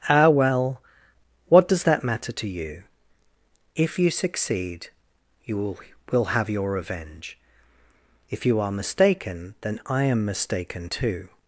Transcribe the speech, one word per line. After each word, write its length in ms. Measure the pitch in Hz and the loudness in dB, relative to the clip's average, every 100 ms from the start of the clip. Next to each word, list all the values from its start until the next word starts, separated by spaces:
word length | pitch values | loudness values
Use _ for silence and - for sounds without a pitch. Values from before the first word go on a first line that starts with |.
| - | 4
"Ah, 200 | 147 160 | 6 8
well! 520 | 143 131 127 131 131 _ _ _ _ _ _ _ | 6 4 2 -2 -6 _ _ _ _ _ _ _
what 200 | 175 180 | 6 6
does 160 | 180 | 0
that 200 | - 151 | 2 2
matter 280 | 127 113 - | 0 -4 -6
to 160 | - 104 | -8 -8
you? 360 | 90 78 78 - _ _ _ _ _ _ _ _ | -8 -8 -10 -18 _ _ _ _ _ _ _ _
If 240 | - 160 - | -2 -2 2
you 100 | 175 | 0
succeed, 800 | - 185 - - 98 90 85 - _ _ _ _ _ | 0 -4 -4 -4 -2 -4 -10 -16 _ _ _ _ _
you 140 | - 104 | -6 -4
will 220 | 101 92 - - - | -4 -8 -16 -20 -2
will 140 | 123 | 0
have 240 | 101 117 107 | 0 -2 -2
your 220 | 104 98 | -2 -2
revenge. 680 | 98 - 90 80 78 - - _ _ _ _ _ _ _ _ _ | -4 -4 -10 -10 -16 -18 -18 _ _ _ _ _ _ _ _ _
If 120 | 110 | -2
you 140 | 123 110 | 0 0
are 120 | 101 | 0
mistaken 800 | 101 98 - 196 - 104 85 90 - | -4 -6 2 2 2 -6 -10 -14 -10
then 180 | 107 107 | -8 -8
I 180 | - 131 | -4 -2
am 220 | 139 117 | 0 0
mistaken, 640 | 104 98 - 95 90 90 87 | -2 -4 -4 -4 -6 -10 -10
too." 420 | - 120 90 - _ | -4 -4 -4 -10 _